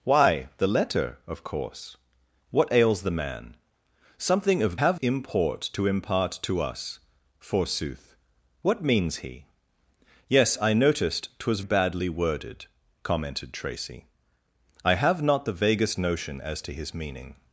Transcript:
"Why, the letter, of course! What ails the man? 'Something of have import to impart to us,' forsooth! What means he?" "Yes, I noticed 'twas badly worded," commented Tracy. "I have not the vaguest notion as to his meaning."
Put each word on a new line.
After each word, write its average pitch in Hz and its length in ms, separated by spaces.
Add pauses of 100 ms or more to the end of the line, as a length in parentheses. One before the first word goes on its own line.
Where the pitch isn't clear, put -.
"Why, 101 540
the 98 100
letter, 101 600
of 82 160
course! - 540 (520)
What 151 240
ails 113 300
the 90 140
man? 60 360 (640)
'Something 185 460
of 90 120
have 160 260
import 120 720
to 98 140
impart 95 560
to 90 180
us,' - 380 (400)
forsooth! - 760 (460)
What 208 220
means 104 340
he?" 64 300 (800)
"Yes, 127 340
I 107 140
noticed 117 540 (100)
'twas 107 220
badly 92 500
worded," 78 560 (380)
commented 71 500
Tracy. 62 540 (760)
"I 90 120
have 156 260
not 147 240
the 113 60
vaguest 104 480
notion 82 420
as 73 200
to 73 120
his 73 180
meaning." 71 440 (180)